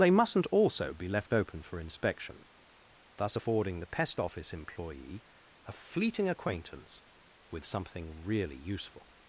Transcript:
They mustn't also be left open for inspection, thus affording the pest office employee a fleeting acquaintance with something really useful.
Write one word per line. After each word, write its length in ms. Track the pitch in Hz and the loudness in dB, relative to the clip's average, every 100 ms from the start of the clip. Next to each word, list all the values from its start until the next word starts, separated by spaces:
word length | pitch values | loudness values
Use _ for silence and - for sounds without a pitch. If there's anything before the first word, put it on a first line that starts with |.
They 80 | 185 | 10
mustn't 380 | 190 233 196 170 | 8 6 4 4
also 480 | 196 208 - 71 | 6 6 4 -4
be 120 | 78 90 | -2 0
left 240 | 104 - | 0 4
open 300 | 113 95 82 | 2 2 -4
for 180 | - 87 | -8 -8
inspection, 680 | 80 - - - - - - - - - - - - - | -8 0 0 0 -10 -14 -20 -20 -20 -20 -20 -20 -20 -2
thus 200 | 104 | 0
affording 460 | - - 110 98 87 | 0 2 2 2 -4
the 80 | 85 | -6
pest 320 | - 160 - | -2 -2 0
office 340 | 87 - 80 | -2 -4 -8
employee 720 | 82 76 - 82 71 65 95 - - - - - | -8 -10 -10 -8 -10 -10 -12 -14 -20 -20 -18 -16
a 40 | |
fleeting 580 | - - 165 226 220 196 | -14 -6 0 0 2 0
acquaintance 720 | 175 - 90 - 69 - - - - - - - | 0 -2 -4 -8 -14 -16 -18 -18 -20 -20 -20 -10
with 140 | 82 | -8
something 600 | - 104 90 90 80 80 | -4 -4 -4 -8 -10 -8
really 320 | 85 110 85 67 | -2 0 0 -6
useful. 500 | 80 101 - - - - | -6 -6 -6 -14 -20 -20